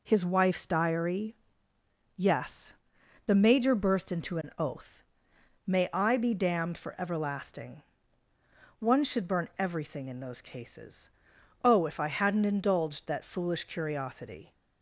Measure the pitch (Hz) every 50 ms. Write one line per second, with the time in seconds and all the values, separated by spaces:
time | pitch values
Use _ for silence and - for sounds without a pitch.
0 | _ - 220 202 175 175 185 185 185 185 180 - - - 180 160 165 165 165 165
1 | 165 175 180 196 214 220 - _ _ _ _ _ _ _ _ _ _ _ _ _
2 | _ _ _ - 185 196 160 127 123 - - - - - - _ _ _ _ _
3 | _ _ - - _ - 202 196 202 226 254 277 233 262 262 208 175 190 190 185
4 | - - 180 170 - - 175 165 156 143 - - 160 135 - - - - - -
5 | _ _ _ _ _ _ _ _ _ _ _ _ _ - 185 185 180 - - 185
6 | 196 220 254 262 226 240 226 180 190 175 175 170 165 170 170 - - - - -
7 | 180 170 175 156 156 143 143 135 - - - 139 120 123 123 151 _ _ _ _
8 | _ _ _ _ _ _ _ _ _ _ _ _ - - _ _ 220 226 247 277
9 | 302 - - 247 180 170 196 180 165 - _ - 196 180 170 160 147 - - 143
10 | 131 131 127 123 135 127 123 - - - - 127 117 - - 113 110 110 - -
11 | - - _ _ _ _ _ _ - _ _ _ - 247 233 196 165 151 - -
12 | 151 151 139 - 202 196 202 214 208 202 202 202 180 202 190 175 160 151 147 -
13 | - - 151 139 - - - 185 175 175 170 156 - - - 170 160 151 151 143
14 | 135 127 - - - - 92 78 - - _ _ _ _ _ _